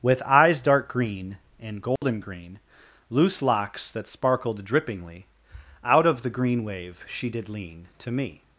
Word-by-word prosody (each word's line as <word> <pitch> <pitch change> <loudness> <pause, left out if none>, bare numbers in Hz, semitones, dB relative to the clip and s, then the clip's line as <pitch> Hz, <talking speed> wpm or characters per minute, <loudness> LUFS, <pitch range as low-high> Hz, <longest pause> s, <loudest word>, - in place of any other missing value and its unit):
With 130 +1 +2
eyes 145 +2 +7
dark 140 -1 +4
green, 100 -6 -5 0.2
and 105 -3 -11
golden 125 -1 -2
green 95 0 -15 0.5
Loose 165 +8 +2
locks 100 -6 -1
that - - -9
sparkled 120 -5 -1
drippingly, 95 - -3 0.6
Out 160 +1 +6
of 150 -8 +3
the 125 - -4
green 120 -1 -1
wave 90 -4 -11
she 125 - -6
did 115 -3 -8
lean 90 -5 -12
To 120 - -9
me. 130 0 -5
115 Hz, 155 wpm, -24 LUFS, 100-130 Hz, 0.6 s, eyes